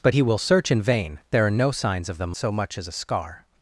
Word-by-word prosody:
But 130 0 +4
he 140 - +5
will 115 -5 +3
search 185 - +3
in 120 -5 +4
vain; 100 -10 0
there 115 -4 +4
are 105 - +2
no 125 +6 +2
signs 95 -8 -3
of 95 - -7
them 90 -1 -6
so - - -2
much 105 -1 -4
as 95 -3 -8
a - - -13
scar. - - -6
105 Hz, 280 wpm, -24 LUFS, 95-125 Hz, -, he